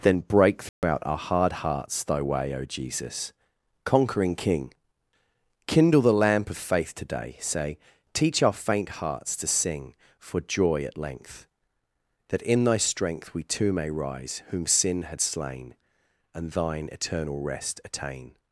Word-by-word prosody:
Then 95 -3 +5
break 100 +1 +5
throughout - - -2
our - - -1
hard 90 0 +1
hearts 75 -5 -3
Thy 70 - -1
way, 70 -1 -2
O 65 0 -6
Jesus, 65 -2 -5 0.5
conquering 105 -9 +3
King! 80 -11 -1 0.9
Kindle 160 -3 +7
the 120 -3 +6
lamp 105 0 +4
of - - -7
faith - - -1
today - - -8
say; 75 0 -3 0.4
Teach 155 0 +3
our 105 - +6
faint 100 -2 -1
hearts - - -4
to - - -6
sing 70 -5 +1 0.2
For - - -5
joy 80 -7 +1
at - - -9
length, 75 -5 -11 0.8
That - - -2
in 120 +1 +3
Thy 115 -2 +4
strength 80 -4 -1
We 85 -2 -5
too 100 -3 0
may 80 -4 -2
rise 70 -4 -6
whom 85 -3 -5
sin 90 +2 +5
had - - -12
slain, 65 -2 -2 0.6
And 80 -1 -8
Thine 80 -2 -3
eternal 75 -4 -4
rest 70 -2 -5
attain. 65 -3 -9
80 Hz, 150 wpm, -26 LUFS, 70-100 Hz, 0.9 s, Kindle